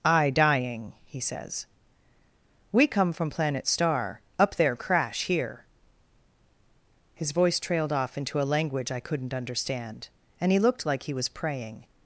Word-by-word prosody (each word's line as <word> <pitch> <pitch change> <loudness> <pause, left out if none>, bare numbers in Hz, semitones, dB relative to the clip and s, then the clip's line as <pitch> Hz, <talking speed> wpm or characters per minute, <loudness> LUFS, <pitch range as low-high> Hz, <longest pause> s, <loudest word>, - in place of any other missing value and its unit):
"I 160 -3 +5
dying," 125 -7 +2
he 135 - -11
says. 125 - -5 1.0
"We 255 +8 +7
come 195 - +2
from 160 0 -3
planet 150 -3 -2
star 165 -5 +1 0.2
up - - +5
there - - +3
crash - - 0
here" - - -2 1.5
His 160 -3 -3
voice 175 +1 +3
trailed 160 -4 -1
off 130 -2 -2
into 140 +1 -2
a 140 0 -1
language 140 -4 -1
I 125 - -3
couldn't 130 -1 -5
understand, 125 -2 -5 0.3
and 180 +2 +2
he 195 - +6
looked 235 -3 +2
like 140 -3 -1
he 150 - -5
was 125 -3 -1
praying. 125 -7 -7
145 Hz, 150 wpm, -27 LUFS, 130-165 Hz, 1.5 s, We